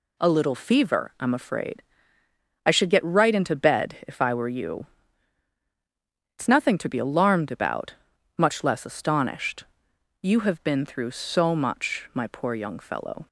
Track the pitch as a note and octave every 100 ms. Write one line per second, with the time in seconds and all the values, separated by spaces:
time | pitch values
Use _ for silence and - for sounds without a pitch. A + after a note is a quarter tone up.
0 | _ _ F3 D#3 D3 B2 - B3+ A3+ G2
1 | - _ B2+ B2 - - - - _ _
2 | _ _ _ _ _ _ - - F#3 F#3
3 | E3 F#3 A3+ G#3+ F3+ D3 D#3 A2+ - -
4 | - - B2+ A#2+ A#2+ B2 E2 E2 - _
5 | _ _ _ _ _ _ _ _ _ _
6 | _ _ _ _ - C4+ D4 F#3 - B2
7 | C3 D3 G3+ F#3 D3 B2 E2 A1+ - -
8 | _ _ _ - D#3+ - D3 A2 - -
9 | - D3+ B2+ - - - - _ _ _
10 | _ _ F#3 A3+ G#3 E3 D#3 C#3 C#3+ -
11 | A#2+ - - - E3 E3 B2+ - - -
12 | - B2+ A2+ - B2 A2+ G#2 - - -
13 | - - E3